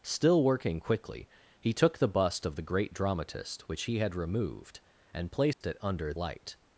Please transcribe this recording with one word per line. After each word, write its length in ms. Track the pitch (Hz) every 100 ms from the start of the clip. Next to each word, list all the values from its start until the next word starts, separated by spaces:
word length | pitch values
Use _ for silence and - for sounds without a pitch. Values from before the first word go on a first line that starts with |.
Still 400 | - - 156 175
working 360 | 135 131 101 82
quickly, 480 | - 110 - 58 - - - _
he 140 | 113
took 240 | 110 165 -
the 100 | 120
bust 380 | 95 92 -
of 100 | 87
the 60 | 76
great 320 | 78 90 -
dramatist 760 | - 98 92 73 - - - -
which 140 | 80
he 160 | - 113
had 160 | 104
removed 640 | 87 82 107 90 52 - - _ _ _
and 180 | - 87
placed 360 | - 147 - -
it 100 | -
under 320 | 101 87 78
light. 440 | 78 85 - - - _